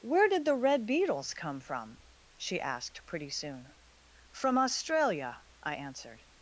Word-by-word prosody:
"Where 355 - +6
did 370 -6 +2
the 295 -2 +5
red 270 -2 +3
beetles 270 - +1
come 145 -4 -6
from?" 125 -4 -8 0.4
she - - -3
asked - - -5
pretty 150 -4 -8
soon. 140 -2 -6 0.6
"From 260 -1 +2
Australia," 260 - +2 0.2
I 150 0 -3
answered. 140 -1 -11
220 Hz, 140 wpm, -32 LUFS, -, 0.6 s, Where